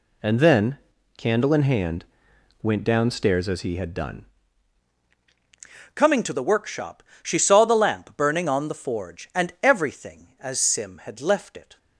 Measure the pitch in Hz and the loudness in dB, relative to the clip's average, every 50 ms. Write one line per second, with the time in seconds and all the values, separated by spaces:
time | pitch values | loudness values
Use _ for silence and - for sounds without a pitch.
0 | _ _ _ _ - 107 110 120 151 170 143 107 101 120 139 - _ _ _ _ | _ _ _ _ -2 -2 2 4 4 6 6 4 2 0 -4 -8 _ _ _ _
1 | _ _ _ - - 117 113 117 123 139 156 151 143 139 135 107 90 82 82 90 | _ _ _ -6 -2 0 0 2 2 2 2 2 2 2 0 0 0 -2 -4 -6
2 | - _ _ _ _ _ _ _ _ _ _ _ - 107 110 101 104 - 113 113 | -10 _ _ _ _ _ _ _ _ _ _ _ -4 -2 -2 -2 0 0 0 2
3 | 117 120 - - - 107 92 90 90 98 92 87 - 95 87 90 95 85 87 92 | 0 0 -2 0 0 0 0 0 0 -4 -6 -6 -6 -6 -6 -6 -8 -8 -8 -8
4 | 78 64 55 - - _ _ _ _ _ _ _ _ _ _ _ _ _ _ _ | -8 -8 -10 -16 -20 _ _ _ _ _ _ _ _ _ _ _ _ _ _ _
5 | _ _ _ _ _ _ _ _ _ _ _ _ - - - - - _ _ - | _ _ _ _ _ _ _ _ _ _ _ _ -20 -20 -20 -20 -20 _ _ 2
6 | 262 311 302 247 190 - 139 - 127 156 208 208 - - - - 101 85 - _ | 4 4 4 2 0 -2 -6 -4 0 0 0 0 -2 -8 -10 -10 -10 -12 -12 _
7 | _ _ - - _ - - 151 - - 202 202 226 214 233 220 214 175 107 92 | _ _ -20 -16 _ -6 -4 -2 2 6 6 6 8 6 4 2 2 0 -2 -4
8 | - - - - 147 147 151 170 180 151 131 139 151 151 151 - - 139 120 107 | -10 -20 -6 -2 -2 -2 0 -2 -2 -2 -2 -2 -4 -6 -10 -8 -6 -6 -6 -6
9 | 92 87 85 - - _ _ 180 180 175 - _ - 262 277 196 156 123 - - | -6 -10 -14 -20 -20 _ _ -4 -4 -4 -4 _ 2 2 2 2 0 -6 -6 -10
10 | - 98 87 78 85 _ _ _ - 131 131 - - - - - 107 95 92 - | -18 -18 -18 -20 -20 _ _ _ -10 -8 -4 -2 -2 -2 -2 -4 -6 -10 -14 -16
11 | - - 107 107 131 175 202 190 - - - 87 73 _ - _ _ _ _ | -16 -16 -14 -6 -2 -2 -2 -2 -2 -16 -20 -20 -20 _ -20 _ _ _ _